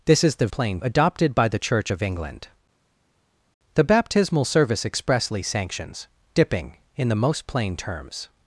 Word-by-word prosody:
This 155 -1 +6
is 160 -7 +3
the 125 - +1
plain 95 -1 -3
adopted 150 +3 +2
by 115 - +4
the 105 - -3
Church 110 -5 -1
of 100 +1 -3
England. 85 -8 -7 1.3
The 155 - +5
Baptismal 200 -7 +3
Service 150 +4 +2
expressly 115 -6 -1
sanctions 95 -9 -6 0.3
"dipping" - - +1 0.2
in 125 - -1
the 110 - +1
most 130 +9 0
plain 105 - -3
terms. - - -9
120 Hz, 150 wpm, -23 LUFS, 100-155 Hz, 1.3 s, This